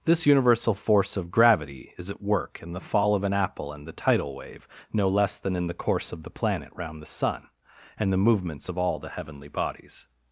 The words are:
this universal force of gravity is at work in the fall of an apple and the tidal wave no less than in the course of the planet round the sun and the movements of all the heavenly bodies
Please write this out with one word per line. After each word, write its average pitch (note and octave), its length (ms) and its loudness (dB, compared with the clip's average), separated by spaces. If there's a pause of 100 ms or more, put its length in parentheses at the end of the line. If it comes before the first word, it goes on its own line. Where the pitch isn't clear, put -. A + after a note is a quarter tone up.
this E3 200 2
universal B2 480 6
force G2+ 420 2
of F2 140 -4
gravity D2+ 640 2
is F2 140 -8
at - 140 -8
work G2+ 400 -2
in E2+ 100 -8
the F2+ 60 -6
fall G#2 340 0
of G2 100 0
an G2 100 0
apple F2+ 380 -2
and D2 160 -10
the - 40 -8
tidal D#2+ 440 0
wave C2 320 -14 (240)
no G2+ 160 2
less G2+ 300 2
than F#2+ 180 -2
in F2 120 0
the E2 80 -4
course - 360 -2
of E2 120 -10
the D#2+ 80 -10
planet F#2 420 -4
round D#2 280 -8
the D2+ 40 -12
sun - 420 -4 (500)
and G2+ 120 0
the F#2+ 80 2
movements F#2 520 2
of F2 100 -4
all F2 220 0
the D2 100 -8
heavenly D2 380 -10
bodies - 600 -8 (240)